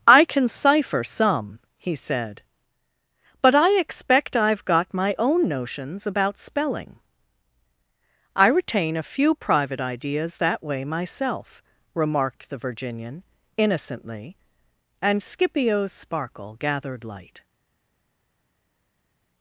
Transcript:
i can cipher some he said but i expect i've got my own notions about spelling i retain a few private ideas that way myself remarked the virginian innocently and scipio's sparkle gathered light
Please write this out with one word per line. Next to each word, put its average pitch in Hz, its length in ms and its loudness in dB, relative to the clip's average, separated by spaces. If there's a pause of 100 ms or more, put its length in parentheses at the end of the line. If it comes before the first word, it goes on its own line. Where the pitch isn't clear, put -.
i 269 180 10
can 269 220 0
cipher 277 560 2
some 117 560 -2 (180)
he 175 180 -4
said 120 460 -6 (960)
but 254 140 6
i 349 260 6
expect - 560 0
i've 214 300 0
got 175 300 2
my 190 240 0
own 302 280 2
notions 139 600 -6
about 202 320 -2
spelling 277 600 -6 (1400)
i 190 120 6
retain 202 500 0
a 160 60 -4
few 294 320 2
private 143 460 0
ideas 143 560 -4
that 170 260 -2
way 135 220 -4
myself 170 760 -6 (320)
remarked 151 560 -2
the 139 80 -8
virginian 120 640 -8 (360)
innocently 147 800 -4 (640)
and 202 180 0
scipio's 214 720 0
sparkle 110 640 -8
gathered 135 480 -6
light 101 400 -16 (2000)